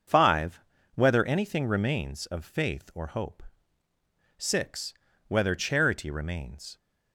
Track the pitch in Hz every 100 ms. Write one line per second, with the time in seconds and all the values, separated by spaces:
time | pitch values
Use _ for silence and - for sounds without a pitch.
0 | _ 156 143 78 82 - _ _ _ -
1 | 131 120 - 160 208 160 127 101 110 143
2 | 69 71 - 85 - - 147 69 - 85
3 | 80 113 107 - - _ _ _ _ _
4 | _ _ _ _ - 190 - - - _
5 | _ _ _ 107 95 90 - 143 151 98
6 | 76 73 78 87 64 73 - - _ _
7 | _